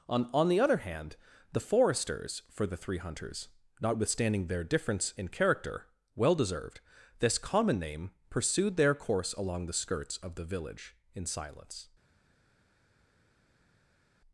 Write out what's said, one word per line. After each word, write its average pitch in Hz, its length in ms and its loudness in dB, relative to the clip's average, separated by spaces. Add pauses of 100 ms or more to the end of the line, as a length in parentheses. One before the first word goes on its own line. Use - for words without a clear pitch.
On 123 240 2
on 156 160 4
the 175 100 4
other 269 180 4
hand, 80 380 -8 (380)
the 117 60 2
foresters - 880 2
for - 160 -2
the 92 120 -6
three 95 200 -4
hunters, - 520 -8 (320)
notwithstanding 107 640 0
their 87 160 -2
difference 104 500 0
in 98 140 -6
character, - 640 0 (240)
well 135 200 6
deserved 92 460 -2 (380)
this 117 180 2
common 190 400 2
name 80 360 -6 (160)
pursued 180 480 0
their 143 160 6
course 98 400 0
along 90 320 -2
the 85 80 -6
skirts - 440 -4
of 87 180 -10
the 87 80 -8
village 82 520 -8 (180)
in 92 120 -6
silence. - 640 -10 (2500)